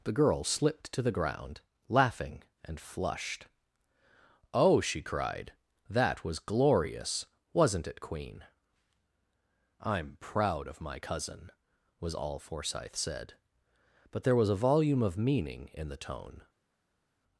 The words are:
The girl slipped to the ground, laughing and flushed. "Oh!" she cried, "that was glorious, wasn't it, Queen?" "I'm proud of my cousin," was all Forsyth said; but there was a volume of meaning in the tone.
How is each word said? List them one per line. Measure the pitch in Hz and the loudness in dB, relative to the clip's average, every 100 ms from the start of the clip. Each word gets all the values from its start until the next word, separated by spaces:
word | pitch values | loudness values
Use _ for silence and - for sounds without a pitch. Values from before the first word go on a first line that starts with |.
The | - | -2
girl | 110 143 73 | 4 4 4
slipped | 73 - 147 - - | 0 2 0 0 -6
to | - | 0
the | 120 | 0
ground, | 95 76 - 64 - _ _ _ | 2 -2 -2 -10 -14 _ _ _
laughing | 117 127 - 69 71 _ _ | 4 4 0 -10 -10 _ _
and | - 78 | -10 -10
flushed. | - - 90 - - - - _ _ _ _ _ _ _ _ _ _ | -8 -4 -2 -2 -6 -10 -14 _ _ _ _ _ _ _ _ _ _
"Oh!" | 120 175 107 | 4 6 6
she | - - | 4 -4
cried, | - 71 62 50 - _ _ _ - | -4 -4 -2 -4 -12 _ _ _ -4
"that | 104 117 64 | 0 2 0
was | 92 78 | -6 -6
glorious, | - 113 143 110 78 58 - - - _ _ | -2 2 4 4 2 -4 -6 -6 -8 _ _
wasn't | 165 143 98 80 | 2 4 2 -4
it, | - | -10
Queen?" | - 78 65 50 - _ _ _ _ _ _ _ _ _ _ _ _ _ | -8 -8 -8 -14 -20 _ _ _ _ _ _ _ _ _ _ _ _ _
"I'm | 113 101 71 69 | -2 -2 -4 -12
proud | - 107 104 80 65 | -4 0 2 0 -6
of | - | -10
my | 76 67 | -10 -10
cousin," | - 82 - - 87 _ _ _ _ _ | -6 -6 -6 -12 -18 _ _ _ _ _
was | 82 | -6
all | 82 73 69 | -4 -6 -6
Forsyth | - 78 - - - | -8 -8 -6 -8 -8
said; | - - 65 - - _ _ _ _ _ _ _ | -6 -6 -6 -12 -18 _ _ _ _ _ _ _
but | - | -2
there | 135 123 | 4 4
was | 104 | 6
a | 98 | 4
volume | 127 151 156 135 | 4 4 4 4
of | 107 87 | 2 2
meaning | 117 139 73 60 - | 0 0 -2 -8 -12
in | - 76 | -10 -8
the | 69 | -8
tone. | - 62 50 - - _ _ _ _ _ _ _ _ | -8 -10 -10 -18 -20 _ _ _ _ _ _ _ _